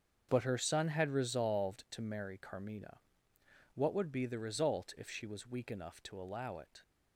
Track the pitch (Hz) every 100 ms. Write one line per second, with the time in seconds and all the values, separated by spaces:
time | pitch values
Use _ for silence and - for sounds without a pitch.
0 | _ _ _ 127 127 123 - 156 160 156
1 | 151 135 123 123 113 104 98 104 - -
2 | 110 107 98 95 - 95 101 107 - -
3 | _ _ _ _ _ - - - 147 196
4 | 175 131 127 120 110 107 156 95 - -
5 | - - 107 104 123 123 117 104 85 -
6 | - 98 92 107 127 87 - - _ _
7 | _